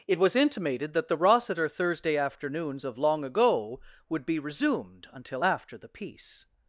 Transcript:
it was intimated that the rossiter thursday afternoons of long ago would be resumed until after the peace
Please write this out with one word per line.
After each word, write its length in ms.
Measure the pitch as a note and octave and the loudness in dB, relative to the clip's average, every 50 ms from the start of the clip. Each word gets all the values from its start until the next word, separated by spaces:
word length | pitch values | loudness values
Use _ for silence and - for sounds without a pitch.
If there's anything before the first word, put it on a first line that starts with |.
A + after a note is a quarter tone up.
| _ | _
it 120 | - F#3 E3 | -2 2 4
was 160 | F#3+ F3+ - | 4 4 6
intimated 580 | B3 C#4+ D4 - A3+ F3 D3 C3 A#2+ D3 D3+ D3+ | 4 4 4 2 0 -2 -2 -2 -2 -4 -2 -2
that 140 | E3 D#3+ | -2 0
the 100 | - E3+ | 0 0
rossiter 520 | D3+ E3+ G3 A3+ A#3+ A#3 - F#3 E3 D#3+ D3 | 4 6 6 6 6 4 -2 -2 -2 -2 -2
thursday 480 | - - F3+ F3 E3+ - - E3 D3+ | -2 -2 -2 -2 -2 -2 -2 0 0
afternoons 680 | C#3+ C#3+ C3+ - _ - C#3 C#3 E3 E3+ D3 C3+ C#3 C#3+ | 2 0 -2 -4 _ -8 -6 -4 -4 -4 -6 -6 -6 -6
of 140 | C3+ A2+ | -8 -4
long 260 | A#2+ D3 D3+ D#3 D#3 C#3+ | 0 2 2 2 2 -4
ago 560 | C3 B2+ G3+ A#3+ A#3+ F3+ B2 G#2 G#2+ B2+ - - - - _ _ _ | -4 2 2 4 4 4 0 -2 -6 -10 -12 -14 -20 -20 _ _ _
would 160 | D#3+ D3+ B2+ | -6 -6 -2
be 140 | - E3 D#3 | -2 -4 -4
resumed 680 | C#3 D3 D3 - C#4 D4+ C4 D#3 G#2 F2+ F#2 F#2 - - | -4 -4 -4 0 0 0 0 -2 -4 -10 -16 -20 -20 -20
until 340 | - C3+ B2 - C#3 B2+ D#3+ | -18 -18 -12 -10 -4 0 0
after 340 | F#3+ E3+ - - - B2+ | 0 0 0 -4 -14 -16
the 120 | G#2 - - | -16 -16 -18
peace 580 | - - G#3 - - - - - - - - _ _ _ _ | -14 -12 -12 -12 -12 -12 -12 -12 -12 -12 -14 _ _ _ _